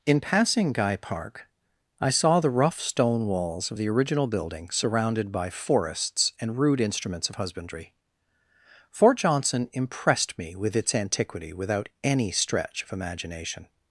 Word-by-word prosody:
In 145 0 +4
passing 200 - +3
Guy 100 -3 0
Park - - -10 0.5
I 135 - +1
saw 160 +6 +5
the 160 -4 +3
rough 135 +5 +2
stone 115 -4 +1
walls 90 -2 -3
of 110 - -9
the 105 0 -2
original 135 +4 +1
building 85 -5 -6
surrounded 110 -3 0
by 90 -2 -4
forests - - +1
and 115 +1 -5
rude 140 -1 +3
instruments 95 -6 -1
of - - -15
husbandry. 85 -3 -9 1.0
Fort 235 +5 +7
Johnson 135 - +1
impressed 130 -1 0
me 85 0 -10
with 110 +4 -3
its 110 - +2
antiquity 95 -5 -2
without 100 +3 -4
any 130 -8 +1
stretch - - 0
of - - -20
imagination. 85 -2 -8
110 Hz, 145 wpm, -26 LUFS, 90-135 Hz, 1.0 s, Fort